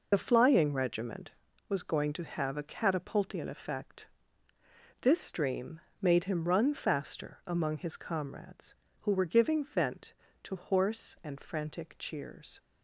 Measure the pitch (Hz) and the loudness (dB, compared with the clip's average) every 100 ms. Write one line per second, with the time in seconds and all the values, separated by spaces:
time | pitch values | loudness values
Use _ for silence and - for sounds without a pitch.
0 | _ 196 - 233 254 240 151 135 131 - | _ 0 4 6 8 6 4 2 -2 -2
1 | 117 - - _ _ _ _ 196 - 156 | -6 -8 -12 _ _ _ _ -4 0 0
2 | 151 147 165 - 135 143 143 - 214 185 | 0 -2 -8 -4 -2 -2 -8 0 0 0
3 | - 208 196 180 143 143 - 135 - - | 0 -2 0 -4 -6 -6 -6 -6 -6 -18
4 | - _ _ _ _ _ _ - - _ | -20 _ _ _ _ _ _ -20 -20 _
5 | 247 339 - - 139 123 127 160 _ _ | 2 2 0 -2 -2 -2 -6 -12 _ _
6 | 185 175 175 175 165 185 262 285 214 143 | 4 4 2 -2 2 2 2 0 0 0
7 | - - - - - 175 156 151 170 - | -2 -10 -12 -12 -4 0 0 -2 -6 -8
8 | - 160 143 127 - - - _ _ _ | -6 -4 -4 -8 -14 -16 -20 _ _ _
9 | - 190 175 233 226 311 285 - 131 - | -2 0 4 4 4 0 0 0 0 -2
10 | - _ _ _ - 185 - 190 190 226 | -16 _ _ _ -10 -10 0 2 2 -2
11 | - - 151 139 - 160 151 170 165 - | -8 -8 -10 -10 -6 -6 -4 -8 -10 -12
12 | - 147 131 - - - _ _ | -10 -8 -10 -12 -12 -14 _ _